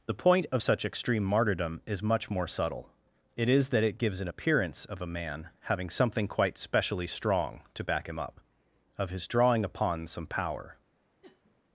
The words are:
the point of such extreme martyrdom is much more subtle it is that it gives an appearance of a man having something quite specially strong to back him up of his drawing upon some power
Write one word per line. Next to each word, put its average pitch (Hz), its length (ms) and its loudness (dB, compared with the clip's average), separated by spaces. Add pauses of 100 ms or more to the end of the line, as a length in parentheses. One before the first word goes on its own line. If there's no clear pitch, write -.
the 110 80 -2
point 180 360 4
of 120 120 2
such - 240 2
extreme 107 400 -2
martyrdom 95 600 0
is 101 200 -4
much 110 260 0
more 90 160 -2
subtle 76 440 -4 (440)
it 117 140 0
is 135 220 4
that 110 120 4
it 107 160 0
gives 98 220 0
an 90 80 -2
appearance 92 580 0
of 95 160 -8
a 90 60 -4
man 82 420 -6 (140)
having 92 260 -2
something 110 400 0
quite 98 300 0
specially 95 480 0
strong 85 560 -2 (100)
to - 120 -8
back 80 220 -2
him 82 120 -6
up - 220 -8 (580)
of 98 100 -2
his 90 180 -6
drawing 120 380 4
upon 85 420 -2
some 82 200 -6
power 82 500 -6 (1000)